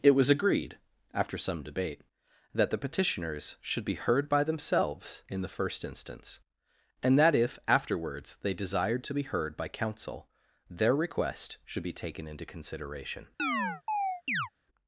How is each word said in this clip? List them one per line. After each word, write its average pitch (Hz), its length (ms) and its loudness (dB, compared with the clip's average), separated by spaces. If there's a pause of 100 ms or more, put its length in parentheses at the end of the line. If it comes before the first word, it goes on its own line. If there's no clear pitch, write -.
It 143 80 12
was 131 180 6
agreed, 131 480 2 (360)
after 101 240 -2
some 85 260 -2
debate, 76 380 -6 (520)
that 110 160 2
the 107 80 0
petitioners 85 840 -2
should - 240 -6
be 101 80 0
heard 135 340 2
by 147 160 2
themselves - 880 -2
in 95 120 -2
the 90 60 -2
first - 380 -2
instance, - 540 -10 (640)
and 131 160 6
that 156 160 6
if 117 320 4
afterwards 82 760 0
they 98 120 0
desired 95 520 0
to - 80 -4
be 143 100 0
heard 78 320 -4
by 80 120 -4
counsel - 600 -4 (420)
their 107 260 4
request - 720 -2
should - 180 -4
be 87 100 -4
taken 80 340 -6
into 76 180 -8
consideration. 73 840 -8 (1600)